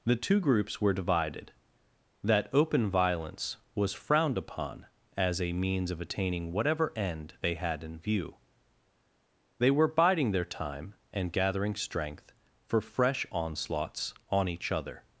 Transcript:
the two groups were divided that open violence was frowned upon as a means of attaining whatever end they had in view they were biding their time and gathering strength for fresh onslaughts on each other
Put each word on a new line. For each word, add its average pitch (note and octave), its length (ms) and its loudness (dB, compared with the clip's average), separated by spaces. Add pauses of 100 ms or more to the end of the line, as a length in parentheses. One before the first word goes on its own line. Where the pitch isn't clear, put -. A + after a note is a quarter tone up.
the A#2+ 120 4
two G3 240 2
groups B2+ 420 2
were G2+ 120 4
divided E2+ 580 0 (720)
that G#2 300 2
open C3+ 360 4
violence F2+ 680 0 (180)
was G2+ 180 0
frowned D3+ 440 0
upon - 500 -6 (280)
as F2+ 240 0
a F2 140 0
means F#2 380 0
of E2+ 100 -4
attaining F2 500 -4
whatever D3 440 0
end E2 460 -4
they F2 120 0
had D#2+ 300 -4
in D#2+ 160 -8
view G#2 380 -2 (1200)
they B2 100 6
were D3 180 4
biding E3 440 2
their F#2 140 2
time D2+ 500 -8 (180)
and F2+ 200 -2
gathering G2 420 0
strength - 560 -6 (340)
for A2+ 160 2
fresh C3 500 0
onslaughts E2 840 -4 (140)
on G2 180 2
each E2+ 240 -4
other C#2+ 320 -4 (160)